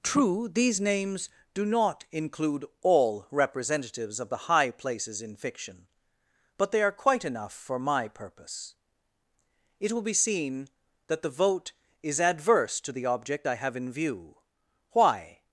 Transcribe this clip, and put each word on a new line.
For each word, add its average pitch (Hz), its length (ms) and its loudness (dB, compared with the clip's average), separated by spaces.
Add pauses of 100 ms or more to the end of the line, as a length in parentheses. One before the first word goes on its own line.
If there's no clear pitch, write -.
True, 226 460 2
these 220 320 2
names 196 480 -2 (240)
do 202 120 -2
not 214 460 0
include 156 540 -2 (160)
all 123 500 4
representatives 127 880 -2
of 120 100 -8
the - 160 -6
high 147 260 4
places 113 500 -6
in 107 140 -12
Fiction, 92 520 -10 (720)
but 202 140 0
they 214 100 2
are 202 100 4
quite 262 320 2
enough 117 300 -6
for - 240 -6
my 131 300 0
purpose. - 680 -14 (1040)
It 208 120 -2
will 233 100 -2
be 214 120 -4
seen 139 560 -2 (380)
that 160 140 -2
the 160 80 -4
vote 180 440 0 (280)
is 147 180 -2
adverse 170 640 2
to - 100 -8
the 123 140 -6
object 127 420 -2
I 127 100 0
have 123 200 -6
in 127 160 -6
view. 117 460 -6 (540)
Why? 139 500 2 (120)